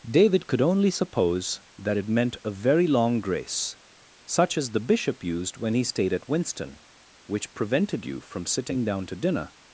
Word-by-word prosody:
David 190 - +6
could 130 -1 +2
only 195 +6 +4
suppose 90 - 0 0.2
that 105 +1 -1
it 100 +1 -3
meant 120 +2 +1
a 105 - -3
very 135 - +3
long 120 -5 +3
grace, 95 -3 -2 0.5
such 175 0 +2
as 135 -7 -1
the 110 - 0
bishop 215 - 0
used 85 +1 -3
when 110 0 -2
he 125 - +3
stayed 95 -5 0
at 90 - -3
Winston, 140 - -3 0.5
which 105 +2 -4
prevented 130 - -1
you 70 - -7
from 85 - -10
sitting 130 -1 0
down 100 -4 -2
to - - -9
dinner... - - -2
115 Hz, 180 wpm, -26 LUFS, 95-155 Hz, 0.5 s, David